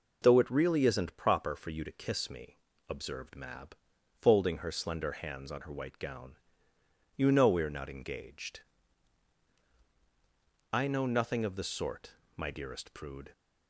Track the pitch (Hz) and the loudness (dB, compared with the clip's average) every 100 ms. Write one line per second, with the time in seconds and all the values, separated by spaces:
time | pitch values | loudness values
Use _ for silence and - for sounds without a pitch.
0 | _ _ 123 123 120 127 175 160 131 104 | _ _ 8 8 6 2 2 4 4 2
1 | 87 - 117 87 76 73 - 78 76 - | -4 0 2 2 0 -6 -8 -8 -8 -8
2 | - 107 - 62 60 _ _ _ - 71 | -8 -6 -6 -12 -18 _ _ _ -12 -10
3 | - 65 65 69 65 64 67 - _ _ | -8 -10 -10 -14 -14 -14 -16 -20 _ _
4 | _ _ 123 104 90 80 85 - - 82 | _ _ 6 6 4 -2 -6 -6 -6 -4
5 | 76 - 76 67 69 69 78 71 67 _ | -6 -6 -8 -10 -10 -10 -10 -10 -10 _
6 | 76 67 65 - _ _ _ _ _ _ | -10 -10 -16 -20 _ _ _ _ _ _
7 | _ - 139 139 123 90 76 71 67 67 | _ 0 4 6 6 4 0 -4 -8 -10
8 | - 64 57 - - - _ _ _ _ | -8 -10 -10 -14 -14 -14 _ _ _ _
9 | _ _ _ _ _ _ _ _ _ _ | _ _ _ _ _ _ _ _ _ _
10 | _ _ _ _ _ _ _ 117 139 139 | _ _ _ _ _ _ _ -2 0 0
11 | 131 120 117 117 107 95 92 - 73 64 | 2 0 0 -2 -2 -4 -6 -4 -6 -6
12 | - - _ - 76 71 67 62 - - | -16 -20 _ -6 -6 -6 -10 -10 -14 -12
13 | 76 69 69 _ _ _ | -12 -12 -14 _ _ _